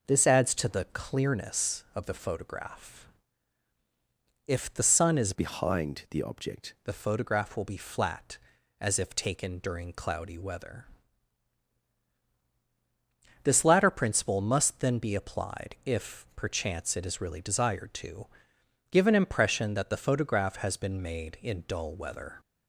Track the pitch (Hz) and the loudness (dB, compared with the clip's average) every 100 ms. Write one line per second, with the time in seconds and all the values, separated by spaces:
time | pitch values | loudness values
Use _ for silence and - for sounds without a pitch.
0 | - 135 151 131 127 - 117 98 90 - | 4 4 8 6 6 0 0 -2 -4 -8
1 | - 135 135 113 - - - - - 101 | -2 0 2 0 -2 -2 -2 -4 -8 -8
2 | - 92 - 82 - - - - - - | -6 -6 -4 -6 -6 -10 -10 -14 -18 -20
3 | - _ _ _ _ _ _ _ _ _ | -20 _ _ _ _ _ _ _ _ _
4 | _ _ _ _ - 131 - - - - | _ _ _ _ -4 -2 -2 0 4 6
5 | 170 156 104 - 85 - 87 92 76 69 | 6 4 2 0 -4 0 0 0 -2 -6
6 | - 76 - - - - - - - - | -6 -4 -4 -6 -10 -10 -16 -12 -12 -6
7 | 110 104 - 104 104 - 98 98 - - | -4 -4 0 -2 -2 -6 -6 -8 -8 -2
8 | 92 - - - - _ _ _ 104 98 | -2 -4 -14 -20 -20 _ _ _ -2 0
9 | 92 - 104 90 98 90 92 85 87 - | -2 -4 -4 -4 -6 -6 -6 -6 -8 -6
10 | - 80 85 85 95 90 - 135 - - | -4 -4 -8 -10 -8 -10 -12 -16 -18 -20
11 | _ _ _ _ _ _ _ _ _ _ | _ _ _ _ _ _ _ _ _ _
12 | _ _ _ _ _ _ _ _ _ _ | _ _ _ _ _ _ _ _ _ _
13 | _ _ - - - 131 160 180 196 - | _ _ -20 -2 2 4 8 8 6 4
14 | 113 - - 98 101 139 - - 131 120 | 0 0 0 0 2 4 2 2 0 0
15 | 110 98 - - 92 - - - - 110 | 0 -2 -4 -6 -6 -8 -12 -10 -2 -2
16 | - - - - 107 - 104 82 - - | -2 -16 -18 -8 -4 -2 -2 -4 -4 -4
17 | 90 - 87 82 87 101 120 92 90 - | -4 -6 -6 -6 -4 0 2 0 -8 -12
18 | - 90 - - _ _ _ _ _ 175 | -12 -12 -16 -20 _ _ _ _ _ 4
19 | 202 208 180 - 107 - 107 104 - 101 | 6 6 4 4 4 4 0 -2 -2 -2
20 | - 139 156 107 98 - 98 - 101 95 | 2 2 2 2 0 -2 -4 -2 -4 -4
21 | 87 82 80 - 123 92 - 90 80 92 | -4 -6 -8 -8 -6 -6 -4 -6 -6 -6
22 | 73 - 69 - _ _ | -8 -8 -12 -14 _ _